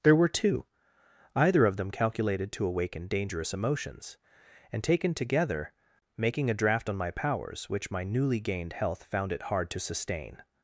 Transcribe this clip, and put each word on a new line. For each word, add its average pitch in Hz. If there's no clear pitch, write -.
There 156
were 170
two, -
either 151
of 95
them 98
calculated 101
to 110
awaken 90
dangerous 98
emotions; 101
and, 110
taken 170
together, 123
making 120
a 110
draft 107
on 104
my 90
powers 92
which -
my 92
newly 120
gained 90
health 87
found 98
it 85
hard 92
to 92
sustain. 80